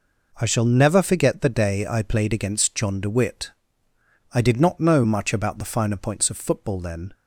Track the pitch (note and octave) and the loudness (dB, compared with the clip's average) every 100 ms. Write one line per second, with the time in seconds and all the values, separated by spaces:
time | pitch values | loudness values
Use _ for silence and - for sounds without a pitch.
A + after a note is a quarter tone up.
0 | _ _ _ - A2+ - A#2 B2 D3 F#3+ | _ _ _ -6 -2 0 2 4 6 4
1 | - F#3 C3+ - C#3+ A2+ G#2 G2 G#2 A2+ | 2 2 2 2 -2 0 0 -2 -2 -4
2 | G#2+ A2+ G#2+ G#2+ G2 G#2 - - G#2 G2 | -2 0 0 -2 -4 -2 -4 -2 -4 -2
3 | G2+ A#2 A2 - - _ _ _ _ _ | -2 0 -2 -4 -16 _ _ _ _ _
4 | _ _ _ B2 A#2 A#2 E3+ - E3 D#3 | _ _ _ 0 2 4 2 2 2 4
5 | A2+ G#2 - G#2 G#2 - G2+ A#2+ G#2+ G2+ | 2 0 -2 -4 -4 -6 -6 -2 -2 -4
6 | - G2 - - - D#3+ - F#2+ F2 E2 | -8 -4 -6 -4 -4 -4 -4 -6 -8 -10
7 | F2+ - | -12 -14